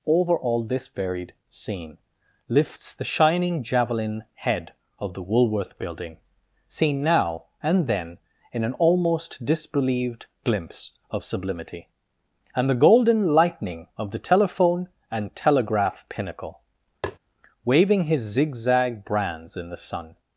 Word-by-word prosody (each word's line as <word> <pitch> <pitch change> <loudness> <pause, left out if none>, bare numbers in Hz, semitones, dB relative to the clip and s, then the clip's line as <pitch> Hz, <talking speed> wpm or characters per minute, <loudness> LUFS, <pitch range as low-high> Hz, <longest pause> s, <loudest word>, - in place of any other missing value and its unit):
Over 175 +2 +4
all 120 -6 -1
this 130 +3 -3
varied 90 -2 -5
scene 85 -7 -5 0.5
lifts - - 0
the - - -6
shining 170 -1 +3
javelin 115 -3 -1
head - - -3 0.2
of 100 -3 -6
the 95 - -8
Woolworth 110 0 +1
Building, 80 -2 -8 0.5
seen 145 -3 +1
now 85 - +2 0.2
and 165 0 +2
then 85 -6 -2 0.3
in 115 - -2
an 115 +3 -1
almost 165 -4 +1
disbelieved 130 -6 0 0.2
glimpse 105 -9 -2 0.2
of - - -4
sublimity; 85 -2 -4 0.7
and 125 +1 +2
the 135 - +3
golden 225 - +7
Lightning 150 - +2
of 105 -1 -6
the 115 +2 -6
Telephone 180 -2 +3 0.2
and 105 -3 -5
Telegraph 115 -9 +2
pinnacle, - - -8 1.0
waving 180 +9 +5
his 155 -2 +1
zigzag 125 -1 +1
brands 85 -6 -3
in 85 -1 -8
the 85 - -9
sun. 80 -1 -5
125 Hz, 125 wpm, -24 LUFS, 100-160 Hz, 1.0 s, golden